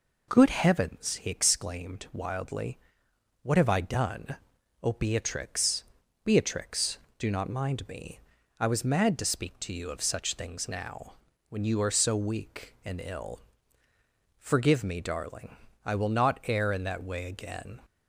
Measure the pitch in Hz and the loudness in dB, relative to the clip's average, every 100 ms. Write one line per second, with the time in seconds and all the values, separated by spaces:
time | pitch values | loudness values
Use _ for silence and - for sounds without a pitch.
0 | _ _ _ - 269 - 170 185 87 - | _ _ _ 8 8 8 4 4 0 -4
1 | - - - 85 - - 92 87 92 95 | -8 -6 -6 0 2 2 -2 -6 -8 -12
2 | - - 92 92 95 101 117 127 _ _ | -10 -8 -4 -6 -4 -6 -6 -8 _ _
3 | _ _ _ _ 117 165 127 95 90 - | _ _ _ _ 2 4 6 4 2 -2
4 | 117 - - - _ _ _ _ 117 113 | -2 -4 -10 -12 _ _ _ _ -4 0
5 | 110 110 - - - - - - - _ | 0 0 -2 -6 -6 -2 -2 -2 -8 _
6 | _ _ - 202 - - - - - - | _ _ 4 4 4 -8 -8 -4 -4 -4
7 | _ _ 113 95 98 123 139 135 - - | _ _ -2 -2 -2 -4 -2 -4 -6 -12
8 | - - _ _ _ _ 117 117 127 147 | -14 -18 _ _ _ _ 0 2 2 4
9 | 220 151 107 - 92 - - 90 87 71 | 4 2 -2 -4 -6 -8 -8 -6 -6 -4
10 | - 87 - - 87 85 - 92 85 - | -2 -2 -4 -6 -10 -8 -6 -6 -8 -12
11 | - - _ _ _ 110 104 107 104 - | -16 -20 _ _ _ -4 0 2 2 2
12 | - 107 104 110 - - - _ - 90 | 2 2 0 -4 -8 -16 -20 _ -8 -8
13 | 87 87 53 - - _ _ _ _ _ | -8 -8 -8 -12 -16 _ _ _ _ _
14 | _ _ _ _ - 139 131 143 101 87 | _ _ _ _ 0 4 4 4 2 -4
15 | - 82 - - - - - _ - 104 | -2 -4 -6 -12 -16 -20 -20 _ -2 0
16 | 107 113 127 123 - 110 104 95 92 90 | 2 4 2 2 -2 0 2 0 -2 -6
17 | 92 87 90 95 92 92 95 110 - _ | -6 -6 -6 -10 -10 -10 -10 -16 -20 _